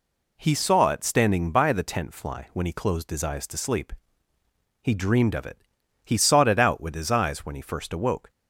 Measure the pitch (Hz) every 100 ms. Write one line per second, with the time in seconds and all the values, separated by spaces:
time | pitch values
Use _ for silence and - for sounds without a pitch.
0 | _ _ _ _ 160 143 - 185 92 73
1 | - - 110 92 85 98 151 101 - -
2 | 80 - 76 64 - 90 87 - 107 85
3 | - 80 78 73 - - - 107 - -
4 | _ _ _ _ _ _ _ _ - 101
5 | 95 120 117 71 - - _ _ _ _
6 | - 110 - 147 127 101 120 - 80 80
7 | 76 120 87 71 - 71 - 80 - 85
8 | 120 92 _ _